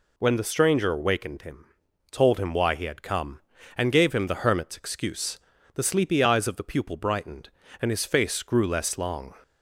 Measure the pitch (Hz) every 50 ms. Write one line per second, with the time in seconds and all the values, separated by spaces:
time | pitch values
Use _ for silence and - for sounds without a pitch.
0 | _ _ _ _ 120 120 120 113 107 - - - 160 160 156 127 101 95 82 73
1 | 76 95 95 - - 90 73 - - 85 69 - - _ _ _ _ _ _ _
2 | _ _ - - 135 127 117 - 98 87 82 87 87 85 80 78 87 78 73 -
3 | - - 98 90 76 71 67 - _ _ _ _ - - - - 107 127 120 151
4 | 175 156 - 110 98 90 92 - - 120 104 87 80 _ - - - - - -
5 | - 92 - - - - - - _ _ _ _ _ _ _ - 131 - - 190
6 | 190 - 175 147 127 120 117 113 107 113 90 - 104 - - 143 - - 87 78
7 | - 104 104 101 - - 73 67 - - _ _ _ - - - - 117 113 104
8 | - - - 143 110 - - - - - 123 120 107 87 85 82 80 - - -
9 | 90 90 85 73 67 65 - - _ _ _ _